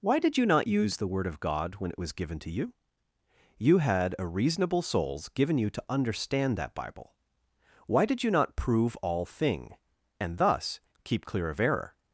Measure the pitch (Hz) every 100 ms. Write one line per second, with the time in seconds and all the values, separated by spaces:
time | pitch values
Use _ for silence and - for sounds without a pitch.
0 | 196 302 320 269 233 151 - 208 107 -
1 | 98 95 90 76 85 76 85 101 90 -
2 | 82 - 80 80 82 90 233 _ _ _
3 | _ _ _ _ _ _ 117 180 143 95
4 | 92 92 90 90 131 165 180 175 170 101
5 | 69 71 - - 143 151 104 - - 135
6 | 120 104 - 139 135 98 65 - 62 -
7 | - _ _ _ _ _ _ _ - 117
8 | 214 262 233 175 - - - 113 117 -
9 | 90 85 87 - 151 78 57 - _ _
10 | _ _ 90 87 185 80 - - _ _
11 | - 117 - 101 82 78 123 117 - _
12 | _